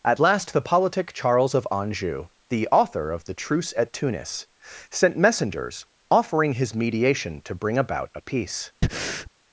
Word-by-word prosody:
At 120 - +3
last 195 0 +4
the 150 - +3
politic 185 +2 +1
Charles 125 +2 +2
of 130 - +1
Anjou, 100 0 -4 0.2
the 110 -2 -1
author 75 - +3
of 85 0 -7
the 95 - -8
truce 165 - -2
at 115 - 0
Tunis, - - -4 0.4
sent - - +3
messengers - - +2 0.2
offering 160 -9 +4
his 125 -3 -2
mediation 115 - 0
to - - -8
bring 105 +7 -1
about 135 - -2
a - - -12
peace. - - -5
125 Hz, 150 wpm, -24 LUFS, 105-155 Hz, 0.4 s, last